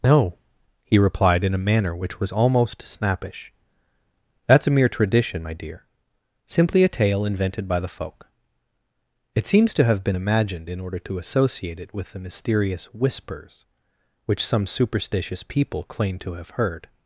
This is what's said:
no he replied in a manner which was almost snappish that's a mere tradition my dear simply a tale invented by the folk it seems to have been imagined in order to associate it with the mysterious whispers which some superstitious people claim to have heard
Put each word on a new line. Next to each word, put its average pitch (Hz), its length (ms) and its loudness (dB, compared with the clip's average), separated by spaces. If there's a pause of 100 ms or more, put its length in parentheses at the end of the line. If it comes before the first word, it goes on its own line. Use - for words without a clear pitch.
no 123 340 4 (460)
he 104 160 4
replied 90 440 4
in 95 100 0
a 95 140 -2
manner 101 280 0
which 92 240 -8
was 95 120 -4
almost 120 560 2
snappish - 640 -6 (920)
that's 143 200 6
a 147 40 2
mere 135 180 4
tradition 107 540 0
my 80 120 -10
dear 80 320 -12 (640)
simply 180 320 2
a 185 60 4
tale 101 380 0
invented 95 420 -2
by 90 100 0
the 87 160 -6
folk - 320 -12 (1080)
it 117 100 0
seems 214 300 4
to 139 100 4
have 104 180 2
been 95 140 -2
imagined 95 540 -2
in 90 100 -6
order 92 220 -8
to 95 180 -8
associate 90 640 -2
it - 120 -14
with 98 200 -8
the 95 80 -10
mysterious 95 640 -2 (100)
whispers - 720 -6 (600)
which - 180 -2
some 104 200 0
superstitious - 760 -4
people 139 400 -4
claim 95 380 -4
to 87 140 -8
have 85 160 -14
heard 90 360 -4 (200)